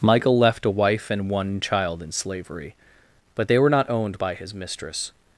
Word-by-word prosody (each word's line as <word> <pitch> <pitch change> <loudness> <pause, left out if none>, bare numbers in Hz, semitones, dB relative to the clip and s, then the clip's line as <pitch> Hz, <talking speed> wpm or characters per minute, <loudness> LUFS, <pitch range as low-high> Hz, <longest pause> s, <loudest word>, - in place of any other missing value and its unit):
Michael 120 +3 +5
left 115 -1 +4
a - - +4
wife 105 +2 +1
and 100 -1 -3
one 100 0 -2
child 95 -4 -1
in 80 - -13
Slavery; 90 0 -7 0.6
but - - -3
they 120 - +5
were 145 +2 +6
not 135 -4 +3
owned 110 -5 -3
by 95 -2 -3
his 95 +3 -12
mistress. 95 -2 -7
100 Hz, 190 wpm, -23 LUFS, 95-115 Hz, 0.6 s, were